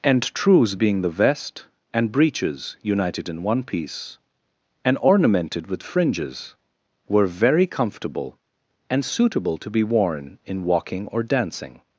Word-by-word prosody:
And 130 -4 +4
trews 150 - +5
being 100 -1 +1
the 90 - 0
vest 80 - 0 0.3
and 115 -1 +1
breeches 135 - 0
united 100 -4 -2
in 85 0 -7
one 115 +6 0
piece, 85 - -7 0.7
and 130 +1 +3
ornamented 105 - +3
with - - -5
fringes, 65 - -2 0.5
were 105 0 +4
very 120 - +3
comfortable, 120 - -5 0.5
and 135 +2 +1
suitable 225 - 0
to - - -10
be 110 0 +2
worn 90 -11 -1
in 95 -1 -6
walking 90 +3 -1
or 115 - -2
dancing. 65 - -3
105 Hz, 135 wpm, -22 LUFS, 90-125 Hz, 0.7 s, trews